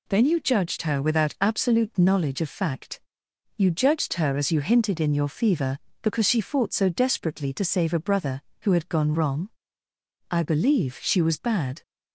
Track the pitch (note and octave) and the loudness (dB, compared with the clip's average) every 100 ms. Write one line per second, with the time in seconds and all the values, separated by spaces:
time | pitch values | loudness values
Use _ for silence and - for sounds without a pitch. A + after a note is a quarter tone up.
0 | _ G3 C4+ E4+ - A3+ F3 - D#3 C#3 | _ 2 2 2 2 0 0 -4 -2 0
1 | D3 D#3 D3+ - G3+ G#3+ - A#3 A3+ - | 2 2 0 0 -2 0 0 2 2 2
2 | F3+ F#3+ D3+ C3+ D#3 - F3 C3 - - | 2 4 0 -2 -6 -2 -4 -4 -10 -18
3 | _ _ _ _ _ - F#3+ E3+ C4 D#4 | _ _ _ _ _ 0 0 2 0 0
4 | - - D3+ C#3 D3 D#3+ D3 A#3+ G#3+ D#3+ | -4 -2 0 0 0 -2 2 2 2 0
5 | D3+ D3 C#3+ - A3+ D#3 C3+ C#3 - - | 0 0 -2 0 0 0 -2 -4 -12 -4
6 | G#3+ A#3 G#3+ A#3+ - C#4+ A#3 - F#3+ F3 | -4 0 0 0 -2 -2 -2 0 0 2
7 | B3+ - E3 - C#3 C#3 F#3+ F#3+ E3 E3 | -2 -2 -6 -4 -6 -4 -4 0 0 -2
8 | - - C#3+ C3 _ _ G#3+ F3 - D#3+ | 0 -2 -2 -6 _ _ 0 0 0 0
9 | D3+ D3+ D3+ C3+ G3 _ _ _ _ _ | 0 0 0 -2 -6 _ _ _ _ _
10 | _ _ _ E3+ D#3+ D3+ A#3 D4 C3 - | _ _ _ -4 0 0 2 2 0 -4
11 | - F#3+ D#3+ D#3 A#3+ G#3+ C3 C#3+ _ _ | -2 0 0 0 -2 -2 -2 -6 _ _
12 | _ | _